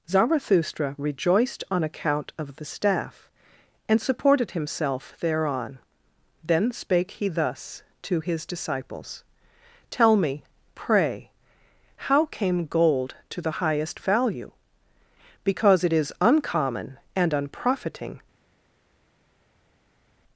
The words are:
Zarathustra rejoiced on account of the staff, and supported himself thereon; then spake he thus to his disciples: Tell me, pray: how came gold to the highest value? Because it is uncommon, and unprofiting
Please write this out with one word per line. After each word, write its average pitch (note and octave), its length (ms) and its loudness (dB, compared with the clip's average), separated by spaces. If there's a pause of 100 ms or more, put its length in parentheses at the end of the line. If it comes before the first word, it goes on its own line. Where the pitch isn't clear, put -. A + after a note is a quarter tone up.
Zarathustra F#3+ 880 0
rejoiced F3 720 0
on F3 140 0
account D3+ 560 -2
of C#3+ 160 -8
the D3+ 100 -12
staff, - 640 -2 (580)
and A3 140 2
supported C4 500 2
himself D3 680 -4
thereon; C#3+ 580 -2 (680)
then E3+ 280 2
spake F3+ 400 -2
he - 160 -4
thus D3+ 560 -4 (180)
to E3+ 180 -2
his E3 280 -4
disciples: - 760 -8 (680)
Tell A3+ 240 4
me, D3+ 280 0 (300)
pray: D3 560 0 (800)
how D4 180 4
came F3+ 400 -2
gold D3+ 480 2 (160)
to - 120 -8
the D#3+ 200 -4
highest D#3 380 -2
value? G3+ 500 -2 (920)
Because G3 400 4
it E3+ 100 2
is D#3 260 2
uncommon, C#3+ 760 2 (180)
and F3+ 160 2
unprofiting C#3+ 920 -4 (2250)